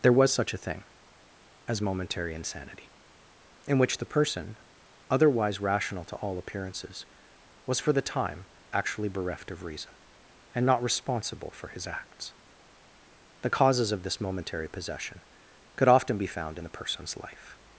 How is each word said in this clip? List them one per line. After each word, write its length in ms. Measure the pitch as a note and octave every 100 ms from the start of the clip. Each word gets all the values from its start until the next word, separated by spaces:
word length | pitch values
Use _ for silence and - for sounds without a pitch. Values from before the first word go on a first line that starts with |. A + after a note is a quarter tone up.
There 100 | B2+
was 200 | B2 C3+
such 180 | - G#2+
a 120 | G2+
thing 200 | - - - - - - - - - - -
as 160 | A2
momentary 520 | G2+ F#2 F2+ - E2+
insanity, 580 | D#2+ D#2+ D#2+ C2+ - - - - - - - - - -
in 120 | C3+
which 180 | B2+ -
the 80 |
person, 500 | A2+ D3 D3+ - D#2+ G#2+ - - - - -
otherwise 500 | C3+ D3+ A#2+ G#2 F#2+
rational 440 | G2 G2+ - F#2+ F2
to 100 | -
all 220 | G#2 F#2
appearances, 680 | - G2+ F#2+ - - - - - - - - - -
was 140 | B2+
for 120 | -
the 80 | C#3
time 460 | - C#3 G2 E2 F#2+ - -
actually 380 | G2+ - - G#2
bereft 400 | F#2+ F2+ E2 -
of 120 | F2+
reason, 280 | F2 D2+ - - - - - - -
and 100 | A#2+
not 180 | B2+ B2
responsible 680 | A#2+ - - A#2+ - - -
for 180 | - -
his 180 | - F2
acts. 460 | - - - - - - - - - - - - - - -
The 80 | B2
causes 420 | - C3+ B2+ A2
of 120 | G2+
this 180 | F#2 -
momentary 460 | G2 F#2+ E2+ E2+ D#2+
possession 520 | - F2 D2+ - - - - - - - -
could 120 | B2+
often 280 | B2+ - G#2
be 100 | F#2+
found 320 | F2 D#2 D#2+
in 60 |
the 160 | E2+ -
person's 380 | - - D#2+ -
life. 440 | - - - - -